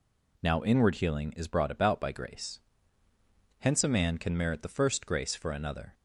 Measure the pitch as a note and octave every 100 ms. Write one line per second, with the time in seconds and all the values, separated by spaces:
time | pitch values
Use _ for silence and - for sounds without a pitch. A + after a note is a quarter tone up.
0 | _ _ _ _ E2+ E2 - B2+ A2 E2
1 | F2 D2 D2+ D#2+ D#2+ F2 D2 - G#2 -
2 | C#2+ C2 - - - - _ _ _ _
3 | _ _ _ _ _ _ C3 D3 D#3 A2+
4 | E2+ E2+ F2+ E2+ E2+ D#2+ - - C#3 -
5 | - D2+ C2+ - E2+ C#2+ D2+ C#2 B1+ _